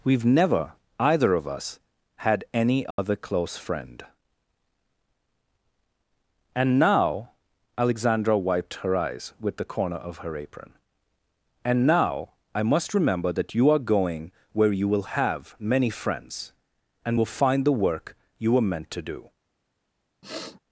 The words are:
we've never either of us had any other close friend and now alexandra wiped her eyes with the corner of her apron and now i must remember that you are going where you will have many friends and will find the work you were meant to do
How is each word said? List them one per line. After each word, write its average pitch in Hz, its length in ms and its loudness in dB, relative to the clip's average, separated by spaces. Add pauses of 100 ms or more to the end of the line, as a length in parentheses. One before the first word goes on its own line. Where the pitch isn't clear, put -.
we've 131 220 2
never 123 480 4 (260)
either 131 360 4
of 76 120 -2
us - 320 -10 (360)
had 107 280 0 (100)
any 120 340 2
other 98 280 -2
close 87 420 -4
friend 65 460 -8 (2500)
and 127 240 4
now 117 520 2 (460)
alexandra 113 600 2
wiped 90 380 -2
her 92 200 -2
eyes 69 440 -4
with 104 180 -4
the 101 80 -4
corner 90 320 -4
of 85 200 -10
her 82 180 -8
apron - 380 -12 (920)
and 123 220 2
now 101 480 0 (200)
i 107 100 -2
must 135 320 0
remember 92 380 0
that 87 200 -4
you 123 160 4
are 151 100 4
going 92 520 -2 (220)
where 107 180 4
you 98 160 0
will 101 280 -2
have 87 440 -4
many 120 320 0
friends - 600 -8 (540)
and 117 140 0
will 113 160 0
find 135 320 2
the 135 160 2
work 82 360 -2 (220)
you 113 140 2
were 120 160 2
meant 80 220 -6
to 87 100 -8
do 78 300 -10 (1400)